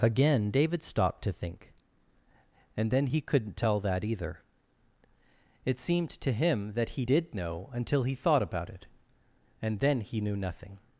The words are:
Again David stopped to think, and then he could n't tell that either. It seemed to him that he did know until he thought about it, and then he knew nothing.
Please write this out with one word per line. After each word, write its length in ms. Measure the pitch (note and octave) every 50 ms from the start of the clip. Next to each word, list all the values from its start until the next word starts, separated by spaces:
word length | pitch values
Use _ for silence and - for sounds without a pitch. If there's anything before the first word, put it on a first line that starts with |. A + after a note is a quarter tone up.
Again 480 | A2+ A#2 A2 A#2+ C3+ D#3 D3 A#2 G#2 G#2
David 340 | G2 C3 D#3 D#3+ E3+ D#3+ -
stopped 380 | - - - F#2+ F2 - - -
to 80 | G#2 F2+
think, 400 | - - E2+ F2 - - - - _ _ _ _ _ _ _ _ _ _ _ _ _ _ _ _ _ _ _ _
and 140 | - A2 A2
then 180 | A#2 C3+ C#3+
he 140 | C3 C3+ D#3
could 260 | - - - C3 G#2+
n't 100 | G#2+ E2+ -
tell 220 | A#2+ A2 G#2 G#2
that 220 | G2 G2 F#2 F#2+
either. 360 | G#2 G#2+ A2+ F#2 F2+ D#2+ E2 - _ _ _ _ _ _ _ _ _ _ _ _ _ _ _ _ _ _ _ _ _ _ _ _ -
It 120 | C3 B2+ -
seemed 320 | - - F3 F3 E3+ -
to 220 | - - - C#3
him 400 | A#2 G#2+ D3+ F3 C#3+ G#2+ G2+ G#2
that 180 | G2+ A#2 A#2 -
he 140 | - -
did 340 | B2 A#2 C3 E3+ E3 - -
know 360 | G2+ F2 E2+ E2+ E2+ F#2+ -
until 320 | B2+ B2 A#2+ - D3 C#3 A#2+
he 100 | C3 C3+
thought 280 | - - F3 D#3 C3+
about 280 | G#2 - - E2+ E2+ -
it, 180 | F#2+ F#2 - - - _ _ _ _ _ _ _ _ _ _ _ _ _
and 180 | - A2 A2 G2
then 220 | C3+ C#3+ C#3+ B2
he 200 | G2+ - - A2
knew 140 | G#2 G#2 G2+
nothing. 440 | G2 G2 F2+ - - - F#2+ G2 - _ _ _